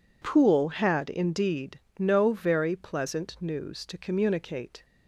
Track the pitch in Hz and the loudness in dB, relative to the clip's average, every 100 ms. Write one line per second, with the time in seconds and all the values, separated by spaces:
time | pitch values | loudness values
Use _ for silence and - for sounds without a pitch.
0 | _ _ - 302 254 147 151 - 202 156 | _ _ 2 6 6 6 2 0 0 0
1 | - - 175 170 202 147 135 - _ - | -2 -2 -2 0 -2 -2 -6 -14 _ -4
2 | 190 196 214 214 175 160 160 185 - 151 | 2 4 2 0 0 0 0 -4 -6 -6
3 | 135 160 180 - 170 151 - - - 175 | -4 -6 -8 -8 -6 -6 -8 -12 -14 -12
4 | - 185 214 175 - 139 120 - _ _ | -4 0 0 -2 -4 -10 -10 -16 _ _